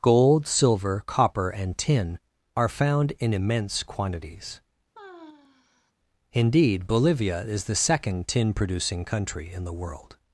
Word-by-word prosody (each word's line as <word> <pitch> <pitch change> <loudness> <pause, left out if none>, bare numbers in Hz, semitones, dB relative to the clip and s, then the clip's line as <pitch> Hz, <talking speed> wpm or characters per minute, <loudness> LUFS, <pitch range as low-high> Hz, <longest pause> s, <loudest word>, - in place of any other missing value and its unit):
Gold, 130 +5 +6
silver, 100 -6 +2
copper, 90 -1 +1
and 95 -3 -7
tin 100 - 0 0.4
are 120 -1 +3
found 145 0 +1
in 115 -3 0
immense 100 +1 -1
quantities; 90 -2 -8 1.7
indeed, 115 - +3
Bolivia 110 - +1
is 105 -2 -5
the 110 - -3
second 105 - +1
tin 110 -4 +1
producing 90 -4 -3
country 95 -6 -6
in 90 -1 -9
the 85 - -9
world. 85 0 -12
105 Hz, 120 wpm, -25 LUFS, 90-120 Hz, 1.7 s, Gold